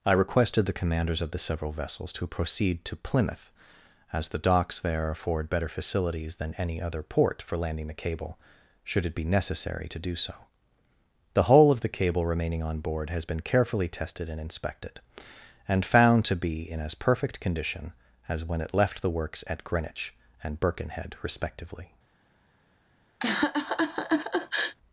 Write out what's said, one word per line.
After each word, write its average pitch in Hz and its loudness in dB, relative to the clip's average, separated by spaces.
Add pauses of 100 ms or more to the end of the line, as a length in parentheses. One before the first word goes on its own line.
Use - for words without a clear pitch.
I 98 4
requested 101 4
the 92 0
commanders 82 0
of 80 -2
the - -6
several 76 -2
vessels - -4
to - -4
proceed 90 0
to - -6
Plymouth, - 0 (600)
as 80 -2
the 85 -4
docks 90 4
there 80 0
afford 78 -4
better 82 0
facilities 82 0
than 80 -6
any 85 -2
other 80 -4
port - 2
for - -6
landing 80 -2
the 78 -8
cable - -6 (440)
should 87 -2
it 82 -2
be 82 -2
necessary 82 0
to 80 -8
do 90 -4
so. - -4 (1000)
The 101 6
whole 143 10
of 123 2
the 110 -2
cable 87 0
remaining 82 -2
on 80 -4
board 78 -4
has 85 -2
been 82 -4
carefully 117 2
tested - -6
and 78 -8
inspected, - -6 (680)
and 95 2
found 117 8
to 98 0
be 82 -4
in 82 -6
as 76 -4
perfect - 0
condition 80 -4 (340)
as 80 -4
when 82 -2
it - -4
left 98 2
the 95 2
works 82 -4
at - -6
Greenwich - -6 (280)
and 78 -6
Birkenhead - -2
respectively. - -6 (3000)